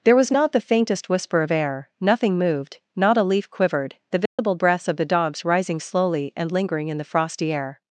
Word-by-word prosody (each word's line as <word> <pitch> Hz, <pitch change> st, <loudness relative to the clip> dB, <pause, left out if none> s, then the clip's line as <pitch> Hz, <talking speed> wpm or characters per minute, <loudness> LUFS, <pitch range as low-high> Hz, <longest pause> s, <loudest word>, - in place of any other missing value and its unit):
There 230 Hz, +1 st, +8 dB
was 260 Hz, 0 st, +4 dB
not 295 Hz, +3 st, +3 dB
the 255 Hz, -, +2 dB
faintest 225 Hz, -4 st, 0 dB
whisper 185 Hz, -2 st, +1 dB
of 155 Hz, -, -4 dB
air, 145 Hz, -4 st, -2 dB
nothing 205 Hz, -1 st, +2 dB
moved, 155 Hz, -5 st, -2 dB, 0.2 s
not 200 Hz, +5 st, +4 dB
a 220 Hz, -, +5 dB
leaf 195 Hz, +1 st, 0 dB
quivered, 150 Hz, -8 st, -1 dB, 0.2 s
the 185 Hz, -, +2 dB
visible 215 Hz, +1 st, -2 dB
breaths 180 Hz, +1 st, +2 dB
of 175 Hz, -, 0 dB
the 165 Hz, -, -1 dB
dogs 160 Hz, -1 st, 0 dB
rising 170 Hz, -1 st, 0 dB
slowly 165 Hz, -5 st, -1 dB
and 170 Hz, -1 st, -3 dB
lingering 175 Hz, -4 st, -2 dB
in 155 Hz, -1 st, -5 dB
the 150 Hz, -, -5 dB
frosty 160 Hz, +1 st, -2 dB
air. 135 Hz, -2 st, -6 dB
180 Hz, 210 wpm, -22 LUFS, 155-195 Hz, 0.2 s, There